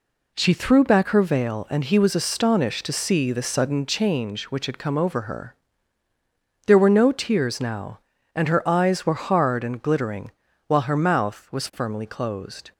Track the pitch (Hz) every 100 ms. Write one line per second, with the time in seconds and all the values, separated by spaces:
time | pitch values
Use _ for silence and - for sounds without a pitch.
0 | _ _ _ - - 170 - 262 269 202
1 | 190 214 180 139 120 110 - 147 135 208
2 | 202 175 - - 226 220 117 - - -
3 | - 180 127 120 - - 131 143 135 -
4 | 214 143 110 104 - 135 - - 151 143
5 | 180 131 104 64 - _ _ _ _ _
6 | _ _ _ _ _ _ - 202 196 202
7 | 254 269 - 208 127 - 120 107 98 110
8 | _ _ _ - 156 165 160 175 185 185
9 | - 160 - 185 139 120 120 123 147 151
10 | 113 101 95 _ _ _ _ 151 131 147
11 | 175 156 104 - _ 135 - - 117 107
12 | 107 - 117 101 95 - -